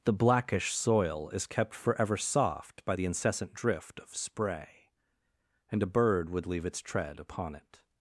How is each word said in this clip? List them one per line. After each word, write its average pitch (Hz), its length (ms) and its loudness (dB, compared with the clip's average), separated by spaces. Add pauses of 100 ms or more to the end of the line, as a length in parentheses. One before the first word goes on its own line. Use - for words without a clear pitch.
The 117 100 4
blackish 117 600 4
soil 82 560 2
is - 160 -4
kept - 300 -2
forever 107 420 0
soft - 680 -2
by 98 100 0
the 92 120 0
incessant 90 480 -2
drift - 460 -4
of - 160 -20
spray, - 760 -6 (800)
and 104 100 2
a 101 40 0
bird 95 420 4
would 87 180 -4
leave 87 180 -2
its 90 140 -4
tread 78 400 -4
upon 76 380 -8
it. - 260 -20 (200)